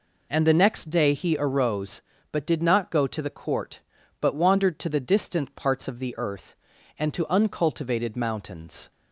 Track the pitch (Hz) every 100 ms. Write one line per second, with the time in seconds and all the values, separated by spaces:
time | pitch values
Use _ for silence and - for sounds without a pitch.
0 | _ _ _ 156 156 160 202 - 156 165
1 | 147 143 180 156 143 135 123 101 98 -
2 | _ _ _ 151 147 165 165 196 180 156
3 | 139 - 143 - - 127 - - _ _
4 | _ _ 147 139 175 196 190 156 165 147
5 | 123 208 - 170 143 - 135 131 - 120
6 | 127 117 117 98 - _ _ _ _ -
7 | 151 160 160 185 214 - 165 - 123 117
8 | 117 113 117 110 - 85 82 - - _
9 | _